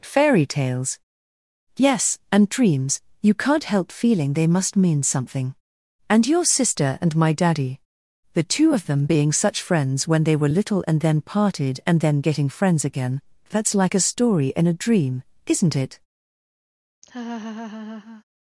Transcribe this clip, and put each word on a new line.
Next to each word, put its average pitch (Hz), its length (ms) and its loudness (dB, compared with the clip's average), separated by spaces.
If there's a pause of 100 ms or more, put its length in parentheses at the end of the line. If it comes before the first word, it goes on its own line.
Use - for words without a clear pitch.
Fairy 269 400 2
tales 127 540 -6 (760)
yes, 254 420 0 (120)
and 202 160 4
dreams, 143 540 0 (200)
you 208 120 4
can't 294 300 0
help 190 280 -2
feeling 175 420 0
they 160 120 0
must 180 300 0
mean 170 260 2
something. 131 540 -4 (560)
And 226 160 4
your 330 180 0
sister - 560 0
and 165 140 0
my 160 180 2
daddy; 151 460 -2 (560)
the 175 80 2
two 311 300 2
of 220 120 -2
them 143 220 0
being 151 260 2
such - 300 -2
friends 139 440 -2
when 160 200 2
they 156 100 2
were 147 140 0
little, 180 400 0
and 156 140 2
then 156 200 2
parted 160 640 -2
and 170 140 2
then 147 220 2
getting 143 280 0
friends 175 340 0
again; 131 380 -4 (280)
that's 214 260 -2
like 185 180 2
a 196 60 2
story 175 560 0
in 170 100 2
a 175 80 2
dream, 151 480 0 (240)
isn't 208 300 0
it? 131 240 -4 (2500)